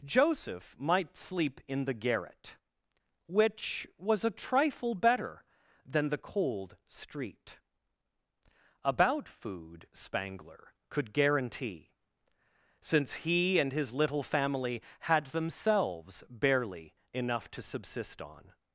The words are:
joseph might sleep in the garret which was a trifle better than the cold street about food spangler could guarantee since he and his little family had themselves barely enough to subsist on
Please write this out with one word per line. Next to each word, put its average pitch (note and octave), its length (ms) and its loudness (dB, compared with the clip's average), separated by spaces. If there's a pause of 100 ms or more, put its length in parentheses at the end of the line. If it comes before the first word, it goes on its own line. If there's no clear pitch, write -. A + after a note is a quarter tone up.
joseph A#3 760 2
might E3 360 0
sleep E3 520 -2
in C3+ 180 0
the C3 80 0
garret A2 640 -2 (720)
which - 600 0 (100)
was G#3 280 0
a A3+ 60 2
trifle B3+ 640 0
better F#3 480 2 (420)
than D3 240 2
the C#3+ 80 0
cold A2 720 -4
street - 760 -12 (1200)
about F#3 440 4
food E2+ 640 -10
spangler F#2+ 800 -8 (160)
could A2+ 240 -4
guarantee B2+ 800 0 (840)
since - 460 0
he F3 340 4
and C#3 140 2
his C3 220 -2
little D3 280 2
family C3 600 0 (180)
had D#3 280 2
themselves D#3 1000 0
barely A2+ 680 0 (200)
enough B2 380 -2
to - 100 -10
subsist - 580 -6
on D2+ 320 -14 (240)